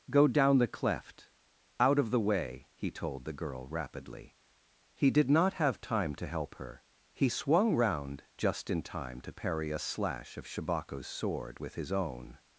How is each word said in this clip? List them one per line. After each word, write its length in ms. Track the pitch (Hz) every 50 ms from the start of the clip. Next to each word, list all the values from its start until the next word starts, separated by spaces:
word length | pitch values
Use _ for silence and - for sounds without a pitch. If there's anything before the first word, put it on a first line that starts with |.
| _ -
"Go 180 | 127 143 147
down 300 | 143 113 143 139 139 139
the 100 | 131 120
cleft, 600 | 113 - - - 113 85 65 - - - - - _ _ _ _ _ _ _ _ _ _ -
out 200 | 120 135 143 147
of 100 | 127 110
the 100 | 117 120
way!" 500 | 104 101 104 90 73 62 64 67 69 _ _
he 140 | _ - 90
told 340 | - - 85 76 69 65 65
the 80 | 76 76
girl 340 | 69 82 73 67 65 64
rapidly. 680 | 67 78 82 73 67 - 69 62 53 57 55 55 - _ _ _ _ _ _ _ _ _ _ _ _ _
He 160 | _ 139 135
did 180 | 113 147 143 123
not 240 | 143 160 180 190 -
have 260 | - 160 139 120 -
time 360 | - - 123 107 92 76 76
to 120 | - 87
help 280 | 71 82 80 73 - -
her; 280 | - 69 60 60 - _ _ _ _ _ _ _
he 160 | - 139 123
swung 460 | - - - 139 151 180 220 233 170
round 480 | 117 120 104 87 73 71 69 69 69 - _ _
just 320 | - - 98 92 - - -
in 120 | 95 82
time 400 | 76 - - 85 69 64 64 65
to 100 | - -
parry 400 | 76 - - 95 82 80 78 76
a 80 | 76 76
slash 580 | - - - - 104 90 71 58 60 - -
of 100 | - 71
Shabako's 600 | - - - 80 80 87 80 76 - 73 69 67
sword 520 | - - - - 101 85 69 60 58 60
with 180 | - 73 67 -
his 160 | 87 76 69
own. 480 | 95 98 90 76 64 60 60 57 62 - _ _ _